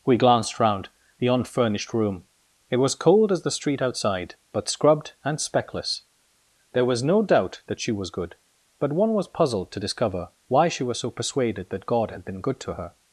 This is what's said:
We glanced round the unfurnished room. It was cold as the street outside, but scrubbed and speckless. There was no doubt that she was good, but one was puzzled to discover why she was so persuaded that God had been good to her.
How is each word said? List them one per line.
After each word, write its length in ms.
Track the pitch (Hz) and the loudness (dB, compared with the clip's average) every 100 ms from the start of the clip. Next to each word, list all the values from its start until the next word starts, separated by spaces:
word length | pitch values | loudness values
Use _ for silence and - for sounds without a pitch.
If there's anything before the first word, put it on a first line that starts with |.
We 140 | - 117 | 4 6
glanced 420 | 123 120 104 - | 6 4 2 0
round 300 | 113 98 - _ _ _ | 0 0 -8 _ _ _
the 80 | 123 | 0
unfurnished 640 | 123 - - 117 104 - | 0 0 0 0 0 -2
room. 320 | 117 104 92 - _ _ _ _ | 0 0 -2 -12 _ _ _ _
It 80 | 123 | 0
was 180 | 131 | 0
cold 360 | - 160 202 214 | 2 4 6 4
as 120 | 175 | 0
the 80 | 143 | -2
street 300 | - 151 139 | -4 -4 -2
outside, 540 | 127 - 110 92 90 - _ | -2 -2 -2 -2 -6 -14 _
but 180 | - - | -6 -6
scrubbed 440 | - 147 151 - _ | 2 4 4 0 _
and 160 | 135 151 | -6 -6
speckless. 640 | - 135 - 90 - - _ _ _ _ _ _ _ | -2 -2 -2 -8 -6 -8 _ _ _ _ _ _ _
There 120 | 123 | 0
was 180 | 123 120 | 0 0
no 180 | 139 202 | 2 2
doubt 400 | 202 151 95 - - | 4 2 2 -8 -10
that 140 | 104 | -6
she 100 | - | -4
was 180 | 104 92 | -4 -4
good, 260 | - 87 - _ _ _ _ | -6 -8 -10 _ _ _ _
but 140 | 143 | -4
one 200 | 156 220 | 0 0
was 140 | 214 - | 0 -4
puzzled 440 | - 156 107 87 | 0 0 0 -6
to 80 | - | -6
discover 520 | 98 - 117 92 87 _ _ | -8 -2 -2 -2 -8 _ _
why 220 | 131 165 | 2 2
she 160 | - | 0
was 140 | 123 113 | -4 -4
so 120 | 120 | -6
persuaded 600 | - 120 139 120 104 92 | -6 -4 0 -2 -2 -8
that 160 | 98 - | -8 -2
God 240 | 120 107 | -2 -2
had 140 | 92 | -6
been 160 | 90 95 | -10 -6
good 180 | 131 135 | -6 -6
to 140 | - | -8
her. 180 | 85 87 _ _ | -8 -10 _ _